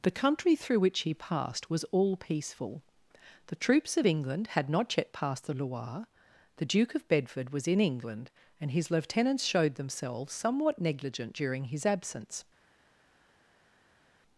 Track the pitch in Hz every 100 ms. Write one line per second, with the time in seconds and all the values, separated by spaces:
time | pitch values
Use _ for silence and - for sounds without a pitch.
0 | 185 - 269 311 370 311 - 233 185 -
1 | 160 156 - 156 127 - - 165 - 185
2 | 196 185 - 156 - - 117 139 _ _
3 | _ - - - - - - 277 - -
4 | 220 156 131 151 220 - 139 165 240 -
5 | - - 143 131 - 135 135 123 117 135
6 | 233 _ _ _ _ - 151 196 240 294
7 | _ 156 127 - 127 143 147 190 196 127
8 | 117 110 120 _ _ _ 147 151 160 165
9 | - 226 247 269 - 180 156 139 135 -
10 | 131 120 143 - 226 269 311 - 165 139
11 | 139 - 117 - 139 131 131 147 208 202
12 | - - - - - _ _ _ _ _
13 | _ _ _ _ _ _ _ _ _ _
14 | _ _ _